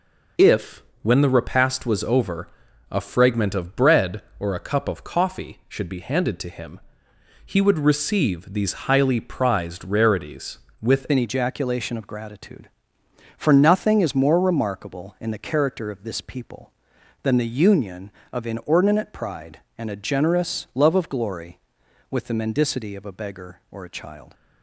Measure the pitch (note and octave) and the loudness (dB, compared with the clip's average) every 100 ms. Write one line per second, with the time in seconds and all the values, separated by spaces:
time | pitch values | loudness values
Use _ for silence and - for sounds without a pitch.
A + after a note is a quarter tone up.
0 | _ _ _ - F#3 A2 - - _ _ | _ _ _ 6 6 6 0 -20 _ _
1 | A2 B2+ C#3 B2+ - C3 B2+ - A#2+ G2+ | 2 4 6 4 2 0 0 -2 -2 -2
2 | - B2+ G2+ E2 - _ _ _ _ G2 | 2 0 0 -6 -10 _ _ _ _ -6
3 | - - B2+ A2+ G2+ F#2+ F2 - C#3 D#3 | -2 4 4 4 0 -2 -6 2 4 4
4 | F#2 G2+ _ - G#2 F#2 - C#3+ - F2 | 2 -6 _ -6 -4 -4 -4 -4 -4 -8
5 | - E3+ F3+ - D#2 - _ - F2+ F2+ | -4 -2 -2 -4 -12 -14 _ -8 -8 -8
6 | - D3 D#3 F2 F2 - E2 F2+ - _ | -4 -2 -2 -4 -10 -12 -14 -16 -20 _
7 | _ _ _ _ - G3 G3+ E3 D3 D3 | _ _ _ _ -2 2 2 4 2 2
8 | - G#3 C3 E2+ - G2+ G2 - - C3+ | -2 0 0 -2 -6 -4 -2 -4 0 2
9 | C3+ A#2+ - - B2+ G2+ E2+ F2 F#2 G#2 | 2 0 -4 -2 0 0 -4 -10 -4 2
10 | A2+ F#2+ D#2 C#2+ - - _ _ A2 C3+ | 2 2 -4 -14 -16 -18 _ _ 0 0
11 | - C#3 A#2+ C3 B2+ - B2+ B2 - A#2 | 2 0 0 -2 -2 -2 -4 -2 -4 -8
12 | G#2 G#2+ G#2+ G#2+ - - - _ _ _ | -8 -12 -12 -16 -18 -18 -20 _ _ _
13 | _ _ - _ - C#3 D3+ F#3 G#3+ G#3+ | _ _ -20 _ 4 6 8 6 4 2
14 | D#3+ C#3 C3+ E3+ F#3 E3 G#2+ F#2+ F#2+ F#2 | 2 2 2 2 2 2 0 -4 -12 -12
15 | F#2+ _ A2 G#2+ - D#3 C#3 - G#2+ F#2+ | -14 _ -8 -8 -4 -2 -2 -4 -10 -8
16 | G#2+ - - C3 A2+ - - _ _ _ | -10 -10 -10 -14 -14 -18 -20 _ _ _
17 | _ _ C#3 B2 A#2 B2 F#3 F#3+ G2+ F2+ | _ _ 0 2 0 2 4 4 0 -8
18 | G2 _ _ B2+ A#2 A2+ - E3 G3 G#3 | -14 _ _ -8 -6 -6 2 2 4 0
19 | G#3 - G#2 E2+ E2 - _ - A2 G2+ | -4 -8 -8 -8 -14 -18 _ -10 -8 -8
20 | G#2 C#3 D#3+ F3 F3 - - B2+ D3+ F#3 | -2 0 2 0 -2 -8 -8 2 4 4
21 | E3+ B2+ A2 F2+ E2+ - _ _ _ _ | -2 -4 -4 -6 -12 -18 _ _ _ _
22 | _ C3 - A2+ A2 A2+ D3+ B2+ G#2+ G2 | _ -6 -2 -2 -2 0 0 -2 -8 -10
23 | G2+ F#2 G#2 G2 F2+ F2 _ G2+ F2+ - | -12 -10 -10 -10 -16 -18 _ -16 -14 -12
24 | D#2 D2+ B1+ _ _ _ | -14 -16 -20 _ _ _